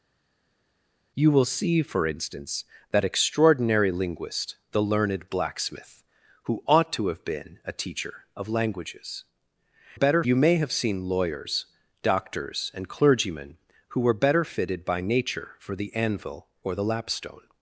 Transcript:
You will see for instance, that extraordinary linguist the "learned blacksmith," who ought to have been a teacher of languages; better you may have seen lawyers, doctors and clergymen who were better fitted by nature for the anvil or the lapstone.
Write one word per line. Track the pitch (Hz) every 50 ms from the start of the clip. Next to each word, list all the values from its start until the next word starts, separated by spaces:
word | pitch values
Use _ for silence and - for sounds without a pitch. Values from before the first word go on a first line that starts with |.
| _ _ _ _ _ _ _ _ _ _ _ _ _ _ _ _ _ _ _ _ _ _ _
You | 135 147 156
will | 147 139 127
see | - - - 214 175 170 165
for | 147 - - 95 80
instance, | 80 76 80 - - - 71 71 - - - - _ - - _ _
that | - 101 98
extraordinary | 92 - - - - - - 156 160 151 127 120 113 110 107 104 95
linguist | 87 90 95 87 82 - 78 - - - - - - _ _ _
the | - 107
"learned | 104 101 107 104 107 101 98 92 87 _
blacksmith," | - 90 82 80 - - - - 76 - - - - - _ _ _ _ _ _ _ _ _
who | - 117 - _
ought | - 147 165 165 - -
to | - 104
have | 92 80 - _
been | - 80 73 76 - 85 - _
a | 90
teacher | - - - 92 80 - - - - - _ _ _
of | - 101 107
languages; | 110 117 113 110 101 92 82 - - - - - - - - _ _ _ _ _ _ _ _ _ _ _ _ - -
better | - 139 139 147 170
you | 156 123 127
may | 127 143 165 175 165
have | 156 -
seen | - - - 113 98 95 92 92
lawyers, | 92 92 92 85 76 69 - - - - - _ _ _ _ _ _ _ -
doctors | 113 95 95 - - - 82 71 69 - - - -
and | - 95 95 -
clergymen | - - 143 147 131 113 - 98 82 73 71 71 78 _ _ _ _ _ _ _
who | - 131
were | 120 120 113
better | 104 139 139 147 170 160
fitted | - - - 92 85 95 87 85
by | - 87 90
nature | 90 98 117 127 123 - - - - - - _
for | - - 101
the | 90 104 - -
anvil | 113 113 110 104 95 - 76 71 76 - _ _ _
or | _ 98 90
the | 95 101
lapstone. | 107 113 113 113 - - - - 76 73 76 _ _ _ _